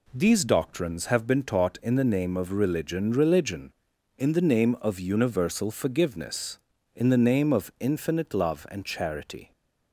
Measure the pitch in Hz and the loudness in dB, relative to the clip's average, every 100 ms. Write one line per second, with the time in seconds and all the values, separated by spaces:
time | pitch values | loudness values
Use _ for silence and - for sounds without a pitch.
0 | _ 127 202 226 120 95 - - 85 85 | _ 0 4 4 4 2 0 -6 -6 -6
1 | - 120 113 131 135 98 90 - 113 127 | 0 0 2 -2 0 2 2 0 -2 0
2 | 131 98 90 90 90 98 98 82 76 87 | 2 0 0 -4 -4 0 0 0 -4 -4
3 | 104 123 156 180 131 82 67 _ _ _ | -2 2 2 2 0 -10 -12 _ _ _
4 | _ _ 135 160 175 113 113 123 107 95 | _ _ 0 2 4 4 4 2 -4 -4
5 | 90 104 123 104 85 - 104 - 143 123 | -2 2 2 2 -2 -2 -6 -4 -4 0
6 | 170 82 73 - - - _ _ _ - | -2 -4 -10 -10 -10 -14 _ _ _ 0
7 | 123 123 120 135 151 120 - _ 123 147 | 2 4 4 4 2 0 -2 _ -4 -2
8 | - 160 160 101 85 78 - 98 - - | -2 -4 -2 -2 -2 -4 -10 -12 -10 -6
9 | 85 73 - - - _ _ _ _ | -6 -6 -10 -18 -18 _ _ _ _